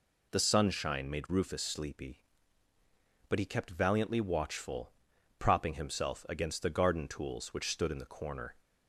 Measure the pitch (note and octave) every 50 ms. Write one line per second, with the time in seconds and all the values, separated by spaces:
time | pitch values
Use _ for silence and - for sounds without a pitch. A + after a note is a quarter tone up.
0 | _ _ _ _ _ _ - G2 - - - G#2+ G#2 G2 E2+ - - D2+ C#2+ C#2
1 | C2+ C2+ D2 D2 C#2+ - F2+ F#2+ F#2 - D2+ C#2+ - - - - D2+ D2 C#2 -
2 | C2+ C2 C2 _ _ _ _ _ _ _ _ _ _ _ _ _ _ _ _ _
3 | _ _ _ _ _ _ G#2 F#2 G2 - - A#2+ - - F2 E2 F#2+ F#2 G#2 G#2+
4 | A2 - A2+ A#2 G#2+ F#2 E2+ D#2 D2+ - - - - - C#2 B1 A#1+ - _ _
5 | _ _ _ _ _ _ _ _ - G2+ F#2 E2 - E2 D2+ D2 D#2 C#2 - -
6 | - C#2 C2 - - - E2+ D#2 F2 D#2+ - - - F2+ D2+ F#2+ F2+ F#2 F2 E2
7 | D2 C#2+ - - D2+ C2+ B1 A#1 - - - E2 - - - - F2 D#2 D2+ C2+
8 | B1 _ - - D#2+ D2 C#2 C2 A#1+ A#1 - - _ _ _ _ _